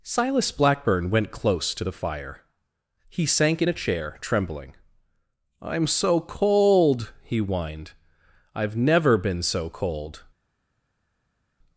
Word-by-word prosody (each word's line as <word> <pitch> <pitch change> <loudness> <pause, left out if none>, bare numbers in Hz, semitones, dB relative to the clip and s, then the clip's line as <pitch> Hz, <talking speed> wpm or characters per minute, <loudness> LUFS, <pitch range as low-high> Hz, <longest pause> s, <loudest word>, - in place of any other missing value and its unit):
Silas 250 0 0
Blackburn 140 -11 +1
went 110 -3 +1
close - - -1
to - - -6
the - - -4
fire. 70 -3 -8 0.7
He 170 - -3
sank 155 +3 +3
in 170 - +3
a 175 - +2
chair, 75 - -4
trembling. 80 -9 -4 0.8
"I'm 160 -1 -3
so 170 +2 +2
cold," 185 - +3
he 115 - -4
whined. 85 -7 -5 0.6
"I've 110 0 -4
never 140 -1 +4
been 95 -5 -3
so 80 -1 -2
cold. 75 -2 -7
115 Hz, 115 wpm, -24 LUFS, -, 0.8 s, never